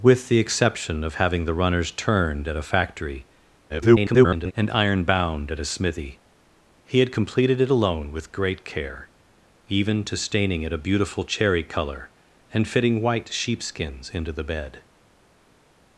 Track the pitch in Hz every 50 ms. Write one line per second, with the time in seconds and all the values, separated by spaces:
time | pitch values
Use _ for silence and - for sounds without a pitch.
0 | 110 127 127 127 - - 127 113 107 - - - 127 110 - - - - 87 78
1 | 78 80 - - 95 90 87 87 82 80 82 85 90 90 87 87 82 - - -
2 | - - 110 95 87 78 73 73 71 78 76 76 73 - - 95 87 - - -
3 | 82 71 69 67 - _ _ _ _ _ _ _ _ _ - 82 90 117 117 110
4 | 104 - 117 127 127 - 87 82 78 92 - - 104 107 - 113 104 101 98 95
5 | 87 87 95 92 90 82 80 76 73 76 80 76 80 - - - 95 87 80 87
6 | 76 69 69 _ _ _ _ _ _ _ _ _ _ _ _ _ _ - - 127
7 | 127 127 - 117 104 - - 131 127 131 131 127 131 123 139 123 107 95 85 80
8 | 73 71 76 80 80 - - - 98 92 95 - _ - - - 71 67 69 78
9 | - _ _ _ _ _ _ _ _ _ _ _ _ - 101 98 101 107 107 107
10 | 104 - 95 - - - - 104 101 98 90 80 80 80 85 78 76 90 98 101
11 | 101 - - - 90 - - - 110 101 92 85 78 - - 87 78 71 69 67
12 | - - _ _ _ _ _ _ _ _ - 110 107 - - 131 120 120 117 110
13 | 110 120 117 113 - - - - - - 117 110 - - - - 82 76 69 65
14 | - - - 90 82 85 78 80 78 78 82 78 73 67 - - _ _ _ _
15 | _ _ _ _ _ _ _ _ _ _ _ _ _ _ _ _ _ _ _